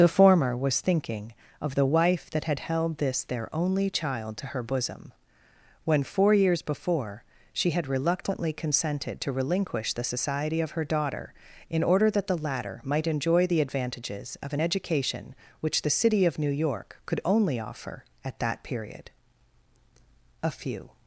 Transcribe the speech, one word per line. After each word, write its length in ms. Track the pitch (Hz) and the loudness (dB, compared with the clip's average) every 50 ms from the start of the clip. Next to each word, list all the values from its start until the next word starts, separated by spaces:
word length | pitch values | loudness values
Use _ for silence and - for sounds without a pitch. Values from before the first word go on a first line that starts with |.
The 60 | 175 | 4
former 500 | 170 - - 196 190 185 175 139 123 123 | 4 6 8 8 8 8 6 4 2 0
was 220 | 123 135 139 - - | 0 0 0 0 0
thinking 520 | - 185 180 160 - - 113 104 104 113 - _ - - - _ | 0 2 0 0 0 -4 -8 -8 -8 -12 -14 _ -20 -20 -10 _
of 140 | - 143 135 | -6 -2 2
the 100 | 143 139 | 2 2
wife 420 | 135 147 165 165 180 180 170 - - | 4 4 4 4 2 2 0 -4 -4
that 140 | - 156 - | -4 -4 0
had 120 | - 147 | 0 -2
held 400 | - - - 165 165 165 165 160 | -2 -2 -2 0 0 0 -2 -2
this 260 | - 147 135 127 - - | 0 -2 -2 -2 -4 -6
their 240 | - 127 117 113 - - | -4 -6 -6 -4 -4 -2
only 380 | 156 175 185 190 196 196 196 | -2 0 0 0 0 0 -2
child 440 | - - 165 143 131 117 110 110 110 | -2 -2 -4 -2 -4 -4 -6 -6 -8
to 100 | - - | -8 -10
her 160 | 131 - 131 117 | -6 -6 -6 -4
bosom, 480 | 117 135 131 120 - - - - 123 - _ _ _ _ _ _ _ _ _ _ _ _ _ _ | -2 -2 -2 -2 -4 -8 -12 -16 -18 -20 _ _ _ _ _ _ _ _ _ _ _ _ _ _
when, 160 | 165 156 143 | 2 2 2
four 320 | 135 - - - 196 208 214 | 2 0 2 4 4 6 6
years 300 | 202 196 185 175 160 - | 6 6 4 2 0 0
before, 600 | - 143 - - 180 175 147 117 104 101 117 _ _ _ _ - _ _ | -4 -6 -4 -2 -2 -2 -2 -2 -6 -10 -12 _ _ _ _ -20 _ _
she 160 | - - 175 | -2 0 0
had 180 | 139 135 127 | 0 0 -2
reluctantly 640 | 135 135 131 135 165 180 - - - - - 165 160 | 0 -2 0 2 0 0 0 -2 -4 -2 -2 -4 -4
consented 720 | 151 - - 151 147 - - 156 147 143 - 123 101 - | -4 -2 -2 -2 0 0 0 0 -2 -2 -4 -6 -8 -4
to 100 | - 143 | -4 -4
relinquish 600 | 127 135 131 139 175 196 196 - - 113 110 - | -2 -2 0 0 0 0 0 -2 -2 -4 -4 -2
the 120 | - - 120 | -4 -4 -4
society 580 | - - 127 - - 139 139 151 156 160 160 | -4 -4 -4 -2 -2 -2 -2 -2 -2 0 -2
of 80 | 160 156 | -2 -2
her 160 | - 165 156 | -2 -6 -2
daughter 480 | 151 160 151 151 139 - - - - - - - - - - - _ | -2 0 0 0 -2 -4 -6 -10 -12 -16 -20 -20 -20 -20 -20 -10 _
in 160 | 160 160 165 | 0 2 4
order 260 | - 180 190 214 220 | 4 4 6 4 4
that 160 | - 202 196 - | 2 0 0 0
the 100 | 185 160 | -2 -2
latter 420 | 151 147 135 123 - 104 98 113 | -2 -4 -4 -4 -6 -6 -10 -8
might 260 | - 131 143 156 156 165 | -4 -2 -2 0 0 0
enjoy 380 | 156 147 - 165 165 175 180 | -2 0 2 4 4 4 4
the 140 | 175 175 160 | 4 2 2
advantages 760 | 147 135 - 135 127 123 - 120 117 - 104 101 123 - - - | 2 0 0 -2 -2 -4 -6 -8 -8 -8 -8 -8 -8 -12 -12 -10
of 120 | - 139 - | -6 -4 0
an 80 | 139 | 0
education 760 | 160 170 175 190 - - 165 143 131 - - 98 - - 131 - - - - _ | 0 0 0 -4 -2 0 0 0 0 -2 -6 -6 -10 -12 -18 -20 -20 -20 -12 _
which 200 | - 156 - - | -4 -2 -2 0
the 80 | - 151 | 0 0
city 360 | - - - 226 214 202 185 | 0 2 2 4 4 4 4
of 120 | 170 147 | 2 2
New 140 | - 151 143 | 0 -2 0
York 480 | 139 143 160 147 117 95 - _ - - _ | 0 0 0 0 -2 -4 -8 _ -20 -18 _
could 120 | - 170 151 - | -4 -4 -2 0
only 320 | 170 202 226 214 175 131 | 2 2 4 2 2 0
offer 460 | 113 110 113 117 - - - - - - _ _ _ _ | -2 -4 -6 -10 -10 -10 -10 -10 -10 -14 _ _ _ _
at 140 | 131 - | -10 -6
that 240 | _ 123 117 - - | _ -2 -2 -2 -4
period. 480 | - - 135 113 107 - - - - - _ _ _ _ _ _ _ _ _ _ _ _ _ _ _ _ _ _ _ _ _ _ _ _ _ _ - | -6 -6 -6 -6 -6 -8 -12 -16 -16 -18 _ _ _ _ _ _ _ _ _ _ _ _ _ _ _ _ _ _ _ _ _ _ _ _ _ _ -4
A 80 | 160 | -4
few 400 | - - - 139 113 92 - - - _ _ | -4 -4 -6 -6 -6 -6 -8 -14 -20 _ _